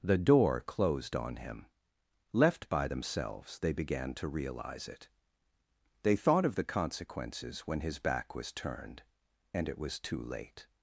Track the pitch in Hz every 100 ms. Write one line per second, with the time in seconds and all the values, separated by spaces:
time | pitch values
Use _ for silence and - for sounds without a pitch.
0 | 92 95 90 143 92 62 - - 92 71
1 | 62 64 58 58 60 53 - _ _ _
2 | _ _ _ 110 160 - - 76 71 65
3 | - - 55 50 - - 82 78 78 65
4 | 65 65 78 76 67 62 55 64 - -
5 | - _ _ _ _ _ _ _ _ _
6 | 107 101 - 170 175 92 80 104 82 -
7 | - - 58 - 62 - - 78 80 73
8 | - 64 - 62 60 - - 62 52 -
9 | _ _ _ _ _ 92 78 67 73 -
10 | - 69 58 58 53 - - _